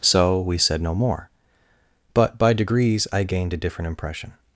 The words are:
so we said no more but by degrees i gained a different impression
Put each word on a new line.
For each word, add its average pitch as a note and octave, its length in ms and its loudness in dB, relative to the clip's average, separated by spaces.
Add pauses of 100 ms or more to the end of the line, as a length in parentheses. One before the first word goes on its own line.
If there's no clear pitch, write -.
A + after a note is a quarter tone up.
so F#2 380 4
we F2+ 180 -2
said D#2+ 240 0
no E2 140 -2
more A2 340 -2 (840)
but A#2 240 2
by A#2 160 4
degrees A2 580 0
i G2 120 0
gained F2+ 300 -2
a F2 40 -4
different E2+ 300 -6
impression D#2 460 -8 (220)